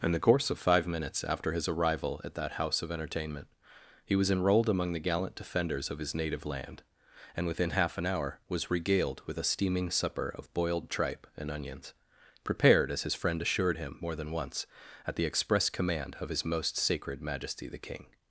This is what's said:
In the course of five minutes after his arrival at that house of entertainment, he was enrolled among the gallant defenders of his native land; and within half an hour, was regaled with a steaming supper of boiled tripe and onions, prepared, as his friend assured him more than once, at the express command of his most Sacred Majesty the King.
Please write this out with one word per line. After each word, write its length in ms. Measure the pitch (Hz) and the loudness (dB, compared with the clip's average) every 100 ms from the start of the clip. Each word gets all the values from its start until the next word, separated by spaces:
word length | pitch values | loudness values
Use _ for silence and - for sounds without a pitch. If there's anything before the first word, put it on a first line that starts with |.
In 100 | 87 | 2
the 60 | 82 | 4
course 300 | - 135 - | 6 6 4
of 80 | 87 | -2
five 300 | - 90 87 | 4 4 4
minutes 360 | 85 71 - | -4 -4 -4
after 280 | 80 78 80 | -4 -2 -2
his 160 | 82 78 | -2 -2
arrival 540 | 82 82 80 71 69 | 0 2 2 -2 -4
at 100 | - | -6
that 200 | 80 76 | -6 -6
house 280 | - 80 - | -2 -2 -2
of 100 | 80 | -4
entertainment, 560 | 82 78 82 78 73 - _ - - - - | -6 -4 -4 -4 -8 -10 _ -20 -20 -20 -20
he 120 | - | 0
was 160 | 98 95 | 2 4
enrolled 380 | 92 95 107 113 | 4 6 6 4
among 240 | 95 90 | 2 0
the 60 | 82 | 0
gallant 360 | 85 85 95 | 0 0 -2
defenders 560 | - - 90 85 71 - | -6 -4 -2 0 -2 -4
of 80 | 78 | -6
his 160 | 76 | -4
native 280 | 82 80 73 | -2 -2 -2
land; 380 | 76 71 - - _ _ _ - - - | -4 -6 -8 -14 _ _ _ -20 -10 -4
and 80 | |
within 260 | 87 82 - | -2 0 0
half 280 | 98 85 - | 2 2 0
an 80 | 90 | -2
hour, 320 | 92 69 - _ | 0 -2 -6 _
was 220 | 87 - | -4 0
regaled 500 | 90 85 98 73 65 - | 0 4 4 2 -2 -6
with 100 | 78 | -4
a 60 | |
steaming 480 | - - 95 92 90 | -2 0 2 2 0
supper 420 | - 85 - 67 | 0 0 -2 -4
of 160 | - - | -6 -6
boiled 340 | - 85 85 78 | -2 0 0 -2
tripe 380 | - 78 - - - | -2 -2 -2 -12 -8
and 140 | 73 | -6
onions, 420 | 76 69 69 - _ _ _ - _ | -4 -6 -10 -14 _ _ _ -20 _
prepared, 460 | - 101 143 92 71 | -4 6 8 8 6
as 140 | 71 | 0
his 100 | 76 | -2
friend 300 | - 92 82 | 0 0 0
assured 340 | 76 - 92 78 | 0 2 2 0
him 220 | 71 - | -4 -6
more 140 | 85 | -6
than 160 | 78 78 | -4 -4
once, 340 | 80 - - - - - - | -4 -4 -6 -10 -16 -20 -8
at 120 | - - | -6 0
the 80 | |
express 440 | 80 - - 101 - | 0 0 2 2 2
command 460 | - 90 82 67 - | 0 0 0 -4 -8
of 100 | 78 | -4
his 140 | 76 | -2
most 340 | 82 82 - - | 0 0 0 -2
Sacred 440 | - 78 - 69 | 0 0 -2 -6
Majesty 460 | 73 71 67 - 60 | -4 -4 -6 -8 -8
the 100 | - | -10
King. 300 | - - - _ _ | -10 -12 -12 _ _